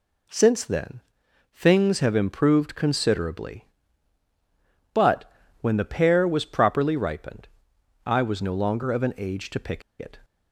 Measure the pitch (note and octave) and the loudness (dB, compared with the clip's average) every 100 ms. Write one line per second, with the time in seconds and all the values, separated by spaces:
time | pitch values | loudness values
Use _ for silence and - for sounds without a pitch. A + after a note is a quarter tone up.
0 | _ _ _ - A3+ A#3+ - F2 - B2 | _ _ _ 4 4 4 -4 -6 -6 -16
1 | _ _ _ _ _ _ E3+ F#3+ G3 F#3+ | _ _ _ _ _ _ 4 4 4 2
2 | B2+ G#2+ G2 - D3 D3+ D3 - D3+ C#3+ | 2 2 0 2 2 2 0 -4 -2 0
3 | - G2 E2 D#2 - A#2 _ _ _ _ | 0 0 -2 -8 -12 -14 _ _ _ _
4 | _ _ _ _ _ _ _ _ _ A3 | _ _ _ _ _ _ _ _ _ 2
5 | F3 - - _ _ _ A#2+ G#2+ G2+ - | 2 2 -8 _ _ _ -2 -2 -2 0
6 | E3 F3 F#3 D3+ - - A2 - C#3+ D3+ | 2 4 2 -2 -4 2 2 2 -2 -2
7 | F2+ D2+ - - - _ _ _ _ _ | -4 -6 -12 -18 -20 _ _ _ _ _
8 | - A#2+ A#2+ G2+ F#2+ F#2 G2+ A2+ C3 A#2+ | -2 0 0 -2 -4 -2 -2 -2 -4 -2
9 | B2+ - G2 F#2+ - - - E2+ - - | -4 -4 -8 -8 -8 -10 -8 -10 -10 -16
10 | - - _ _ _ | -16 -16 _ _ _